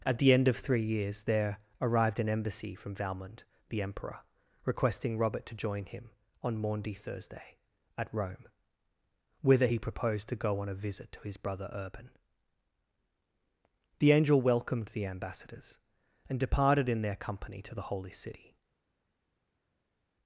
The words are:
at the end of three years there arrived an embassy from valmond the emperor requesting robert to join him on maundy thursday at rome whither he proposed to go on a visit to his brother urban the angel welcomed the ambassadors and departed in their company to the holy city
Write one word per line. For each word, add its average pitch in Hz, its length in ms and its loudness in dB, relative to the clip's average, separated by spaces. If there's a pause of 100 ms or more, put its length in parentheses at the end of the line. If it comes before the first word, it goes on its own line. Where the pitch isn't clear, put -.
at 127 140 2
the 135 160 8
end 127 140 8
of 120 100 4
three 120 260 0
years 104 400 -2
there 107 360 0 (200)
arrived 113 400 2
an 107 100 0
embassy 107 440 -2
from 101 220 -8
valmond 95 480 -6 (260)
the 107 140 -2
emperor - 380 -6 (440)
requesting 117 520 0
robert 113 300 0
to 113 80 -10
join 101 300 -4
him 110 240 -12 (320)
on 117 160 -2
maundy 107 380 -4
thursday - 640 -10 (400)
at 117 140 -6
rome 98 360 -6 (920)
whither 131 260 6
he 117 140 2
proposed 110 500 -2
to 117 80 -4
go 101 240 -2
on 101 80 -4
a 98 60 -4
visit 98 380 -6
to - 100 -16
his 101 140 -8
brother 98 360 -6
urban 98 380 -10 (1900)
the 147 140 8
angel 147 280 6
welcomed 120 480 0
the 107 160 -6
ambassadors - 760 -10 (480)
and 131 100 -2
departed 139 500 4
in 113 140 2
their 104 140 -2
company - 460 -8
to - 120 -12
the 107 160 -8
holy 95 220 -6
city - 460 -12 (1700)